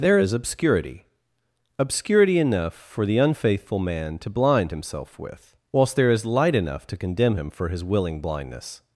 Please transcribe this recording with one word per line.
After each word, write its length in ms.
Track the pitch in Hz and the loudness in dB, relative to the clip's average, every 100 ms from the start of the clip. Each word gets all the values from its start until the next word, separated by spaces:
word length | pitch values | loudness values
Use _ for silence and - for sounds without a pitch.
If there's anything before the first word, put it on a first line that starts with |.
There 160 | 160 202 | 4 4
is 160 | 95 | 2
obscurity 720 | 117 123 - 165 95 71 64 _ _ _ _ _ _ _ - | -2 -4 -2 2 2 0 -14 _ _ _ _ _ _ _ -4
obscurity 640 | 135 - - 208 196 175 | -4 -4 2 4 6 4
enough 340 | 147 98 82 | 2 2 0
for 320 | - - - | -6 -12 -4
the 140 | 104 110 | 0 4
unfaithful 580 | 143 151 117 98 - 101 | 2 2 0 0 -2 -4
man 400 | 92 82 78 80 | -2 -4 -6 -8
to 80 | - | -8
blind 400 | 110 135 135 90 | 0 2 2 0
himself 500 | 78 - 73 - - | -6 -8 -12 -12 -14
with, 380 | - - _ _ _ | -14 -14 _ _ _
whilst 240 | 135 131 - | 0 2 4
there 120 | 123 | 4
is 160 | 113 | 2
light 300 | 110 120 165 | 0 0 2
enough 320 | 131 80 69 - | 0 -2 -6 -10
to 100 | 98 | -8
condemn 380 | 92 90 120 | -6 0 0
him 160 | 101 73 | 0 -6
for 200 | - 85 | -6 -6
his 140 | 90 | -6
willing 380 | 90 101 90 78 | -2 -2 -2 -6
blindness. 640 | 80 73 65 62 - - _ | -6 -6 -8 -14 -16 -20 _